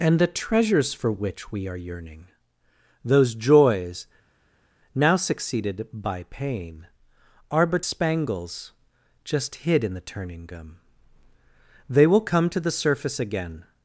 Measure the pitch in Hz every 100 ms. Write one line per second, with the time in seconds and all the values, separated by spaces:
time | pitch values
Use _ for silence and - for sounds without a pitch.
0 | 165 160 175 - - 226 220 180 127 -
1 | 113 101 101 - - 104 95 90 87 87
2 | 80 78 90 _ _ _ _ _ _ _
3 | 117 139 127 110 117 147 139 101 87 90
4 | - _ _ _ _ _ _ _ _ 131
5 | 151 180 - 156 - 117 101 95 110 110
6 | 104 90 87 - 139 117 85 78 80 _
7 | _ _ _ _ _ 156 170 175 - -
8 | 165 160 139 92 87 - - _ _ _
9 | _ _ - 147 - - 165 160 107 92
10 | - 101 90 85 85 85 80 82 _ _
11 | _ _ _ _ _ _ _ _ - 131
12 | 156 208 214 170 170 - 165 - 151 143
13 | 139 - 110 101 87 80 85 _